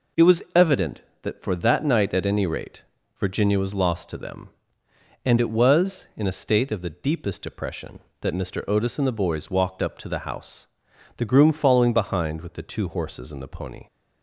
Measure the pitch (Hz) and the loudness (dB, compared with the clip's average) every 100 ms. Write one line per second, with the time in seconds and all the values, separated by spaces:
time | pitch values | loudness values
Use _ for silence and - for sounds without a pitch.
0 | _ - 170 170 - 175 165 120 80 - | _ 4 4 4 2 2 4 2 0 -6
1 | _ _ 98 - - 90 110 135 151 117 | _ _ -8 -6 -4 0 2 2 2 2
2 | 98 92 98 104 92 73 50 - _ _ | 2 0 0 0 0 -2 -8 -18 _ _
3 | _ _ 98 101 101 101 95 98 90 87 | _ _ -4 0 2 2 -2 0 0 0
4 | - 80 50 50 50 _ _ _ _ _ | -8 -10 -10 -14 -18 _ _ _ _ _
5 | _ _ 131 120 120 110 123 151 190 - | _ _ 2 2 2 4 4 4 2 -6
6 | - - 101 - - 107 131 98 87 78 | -16 -4 -4 -4 2 2 2 -4 -6 -4
7 | 139 165 104 - - - 67 - - - | -4 -2 -4 -6 -12 -8 -8 -8 -14 -18
8 | _ _ 98 85 92 92 - 104 117 - | _ _ -4 -2 -4 -6 -2 0 0 -2
9 | 135 110 92 80 - 95 92 - 87 - | -2 0 0 -2 -2 0 0 -2 -4 -4
10 | 90 80 76 57 - - - _ _ _ | -8 -6 -6 -10 -12 -16 -20 _ _ _
11 | - - 110 131 156 151 139 127 123 113 | -20 -8 2 6 6 4 2 4 4 2
12 | 98 92 80 80 85 - - - 90 92 | 0 -2 -2 -4 -8 -12 -8 -6 -4 -4
13 | 80 - 65 69 67 - 67 57 - _ | -6 -8 -10 -10 -10 -10 -10 -12 -18 _
14 | _ _ | _ _